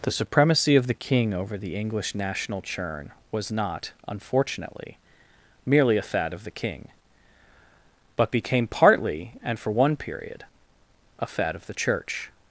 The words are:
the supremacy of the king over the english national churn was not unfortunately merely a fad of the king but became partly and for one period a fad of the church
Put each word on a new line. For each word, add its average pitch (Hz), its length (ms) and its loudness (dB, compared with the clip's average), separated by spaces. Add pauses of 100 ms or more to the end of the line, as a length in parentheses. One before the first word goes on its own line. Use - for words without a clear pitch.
the 104 80 0
supremacy 151 640 4
of 127 120 6
the 120 80 0
king 120 360 0
over 98 260 -4
the 95 180 -6
english 107 400 -4
national 98 460 -4
churn 78 500 -8 (200)
was 107 200 -4
not 101 400 -2 (160)
unfortunately - 880 -4 (680)
merely 131 320 6
a 101 60 2
fad 82 320 -2
of 95 100 -12
the 107 60 -10
king - 380 -8 (1300)
but 117 140 4
became 120 340 0
partly 107 680 2 (120)
and 117 160 -4
for - 100 -4
one 131 260 4
period - 480 -10 (760)
a - 80 -2
fad 82 260 -2
of - 140 -10
the - 80 -10
church - 560 -4 (180)